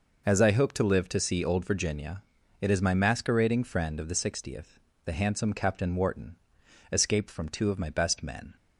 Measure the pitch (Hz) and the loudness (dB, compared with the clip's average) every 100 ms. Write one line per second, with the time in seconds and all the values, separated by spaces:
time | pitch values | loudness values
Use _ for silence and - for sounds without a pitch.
0 | _ _ - 98 110 107 - - 107 95 | _ _ 0 6 6 6 0 2 2 2
1 | 90 98 - 90 82 90 90 95 85 73 | 2 -4 -2 0 2 0 0 -2 -2 -4
2 | 73 95 _ _ _ _ 98 98 95 92 | -8 -10 _ _ _ _ 0 2 4 4
3 | 101 120 - 117 113 120 123 - 80 78 | 2 2 0 2 2 0 -2 -2 -2 -4
4 | 80 90 107 - - - - _ _ _ | -6 -4 -4 -6 -12 -12 -14 _ _ _
5 | - 78 104 104 110 101 98 - 90 90 | -8 -2 -2 0 -2 0 -2 0 -2 0
6 | 92 - - 87 _ _ _ - - - | -2 -2 -14 -18 _ _ _ -20 -4 -2
7 | - 104 98 - 80 - 104 95 80 78 | 2 0 -2 -8 -8 -2 -2 0 -2 0
8 | 82 - - - - - _ | 0 -2 -6 -10 -16 -20 _